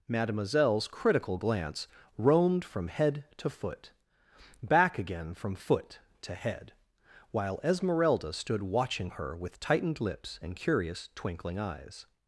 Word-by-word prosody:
Mademoiselle's 110 0 +2
critical 90 - +2
glance 90 -7 -2 0.3
roamed 175 +9 +6
from 90 -4 -6
head 145 - +1
to - - -3
foot, - - -9 0.7
back 180 0 +6
again 85 -4 -6
from 95 +1 -6
foot - - -1 0.2
to - - -8
head, - - -6 0.6
while 95 -1 -2
Esmeralda 170 -1 +3
stood 110 -4 -2
watching 105 -2 -1
her - - -7
with 90 +1 -10
tightened 155 -1 +1
lips 100 -6 -5
and 90 +3 -9
curious 85 -1 -1
twinkling 85 +2 -6
eyes. 85 -10 -8
105 Hz, 125 wpm, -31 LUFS, 90-150 Hz, 0.7 s, roamed